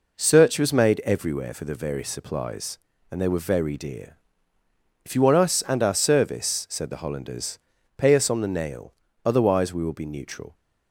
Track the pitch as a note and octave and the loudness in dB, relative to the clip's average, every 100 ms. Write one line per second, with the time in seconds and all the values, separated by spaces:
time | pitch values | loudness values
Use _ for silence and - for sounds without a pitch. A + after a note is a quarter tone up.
0 | _ - - D3+ D#3+ - D3 C3+ A2+ G#2 | _ -6 6 8 6 4 0 4 4 4
1 | - G2+ E2+ C#2+ B1 A#1+ D2 C#2 D2 C#2 | 0 0 0 -4 -6 -10 -10 -6 -4 -6
2 | B1 - - D2+ A#1+ G#1 - - _ _ | -6 -10 -8 -6 -6 -8 -12 -14 _ _
3 | _ F2+ F#2 F2+ E2 F#2 D#2 C#2+ D2 A#1 | _ -4 -2 -2 0 -2 -2 -6 -10 -12
4 | G1+ _ _ _ _ _ _ _ _ _ | -16 _ _ _ _ _ _ _ _ _
5 | - B2+ C3 D#3 F3+ - - B2+ A2 F2+ | -6 2 4 6 4 0 -2 0 0 0
6 | - D3 A2+ A#1+ - - - - D2 C#2 | 2 2 2 -4 -6 -6 -8 -10 -8 -8
7 | D#2 C#2+ B1+ A#1+ - - _ _ _ - | -8 -8 -10 -10 -10 -12 _ _ _ 0
8 | C#3 C#3+ - A#2 G2+ F2+ D#2 B1 G1+ _ | 4 4 2 -2 -2 -4 -6 -10 -16 _
9 | _ _ A2+ B2 A2 F#2+ F2+ F2 E2 D2+ | _ _ 0 4 4 4 0 -2 -6 -6
10 | D2+ D2 - - - _ _ _ _ | -10 -10 -12 -14 -16 _ _ _ _